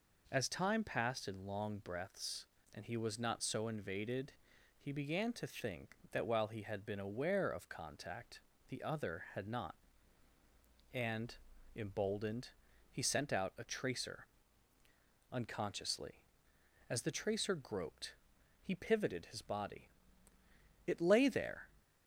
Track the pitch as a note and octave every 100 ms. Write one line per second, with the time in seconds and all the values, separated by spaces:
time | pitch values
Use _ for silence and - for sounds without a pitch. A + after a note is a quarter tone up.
0 | _ _ - C3+ - - F#3+ A3 G#3 B2+
1 | A#2 C3 - F#2+ G2 G2+ G#2+ G2+ - F2
2 | F#2+ - - - - - - A#2 G#2+ A#2
3 | A2 G#2+ A#2 - - A2+ A2+ G#2+ F#2+ F#2+
4 | G#2+ B2+ C#3 - - - - - C#3+ C#3+
5 | C#3+ E3+ A#3 A#3 D3+ - A2+ D#2 C#2+ -
6 | - C#3 G#2 A2+ G#2+ A2+ G2 G#2 G#2 G2+
7 | G2+ G#2+ D#3 G3 C#3+ - - - D#2 D2
8 | - G#2 - - - _ - C3 A2+ D3+
9 | A2 E2+ - A#2 G2+ A#2+ E2+ - - -
10 | - - - - - - - - - B2+
11 | A2+ A2+ A#2 - - - - - G2+ G2+
12 | G2 G2+ G#2+ A#2 B2+ - - - - -
13 | B2 A#2 D3 G#2 F#2+ - - - B2+ B2
14 | - - - - _ _ _ _ - _
15 | _ _ - B2+ A2+ - G#2 - - -
16 | - - - _ _ - - - - B2
17 | E3 - G#3+ A3 - F3+ - G2 E2 -
18 | - - - - - - - F#3 - A3
19 | D#3+ F2 - - - G2+ G2+ - - -
20 | - - - - - - - - - -
21 | E3+ G#3+ C4+ A2 A#1+ - - - _ _